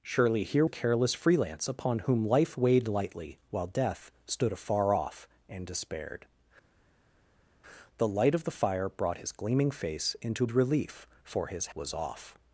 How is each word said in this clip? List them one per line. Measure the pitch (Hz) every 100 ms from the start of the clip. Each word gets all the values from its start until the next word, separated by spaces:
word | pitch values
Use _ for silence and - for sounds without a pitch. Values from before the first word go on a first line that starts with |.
Surely, | - - 117 110
here | 95 143
a | 160
careless | - 117 120 123
freelance | - 165 170 87 80 -
upon | 127 131 117
whom | - 120 107
life | 127 160 -
weighed | 123 127 117
lightly, | 101 98 85 76 - _
while | 101 90
death | 127 123 87 - _ -
"stood | - 117
afar | 95 - 104 101
off" | 98 73 - - _ _
and | 95 90
despaired. | 87 - 80 76 - - _ _ - _ _ _ _ _ _ _ _ _ _ - - - -
The | 113
light | 98 127
of | 165
the | 160
fire | - 101 95 95
brought | - 90 87
his | -
gleaming | - 104 127 143
face | - 85 78 - -
into | 117 110 120
relief, | 117 127 120 - - - -
for | - 101 82
his | 87 -
was | 80 71
off. | 80 76 - - - _